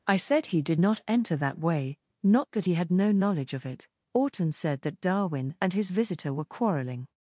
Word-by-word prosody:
"I 200 -1 +5
said 290 - +2
he 170 -5 +1
did 165 +3 +1
not 210 +4 +3
enter 225 -7 +1
that 140 +4 -2
way, 150 -4 -1 0.3
not 225 +8 +4
that 210 -3 -1
he 180 -2 +1
had 175 +1 -1
no 195 +4 +4
knowledge 195 -9 +1
of 135 0 -7
it. 130 -1 -11 0.2
Orton 240 - +1
said 150 -3 -2
that 150 - -5
Darwin 180 -8 -1
and 190 -2 +1
his 205 0 -1
visitor 180 -8 -1
were 155 +3 -4
quarreling. 135 - -3
180 Hz, 205 wpm, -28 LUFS, 145-205 Hz, 0.3 s, I